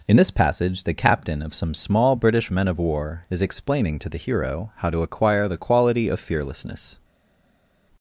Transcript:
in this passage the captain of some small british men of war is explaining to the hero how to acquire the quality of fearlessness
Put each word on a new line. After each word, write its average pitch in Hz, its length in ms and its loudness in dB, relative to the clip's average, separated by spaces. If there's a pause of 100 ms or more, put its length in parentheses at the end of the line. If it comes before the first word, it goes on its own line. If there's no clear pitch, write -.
in 107 100 6
this 180 160 6
passage 90 520 0
the 87 100 -2
captain 78 480 0
of 76 120 -6
some 82 220 -2
small 120 400 2
british 113 380 2
men 95 160 0
of 85 100 -2
war 80 540 -4
is 90 100 -2
explaining 98 580 -2
to - 100 -8
the 73 80 -8
hero 80 600 -4
how 87 140 -2
to 82 120 0
acquire 104 440 0
the 90 100 -4
quality 120 520 2
of 90 100 -2
fearlessness - 800 -6 (1040)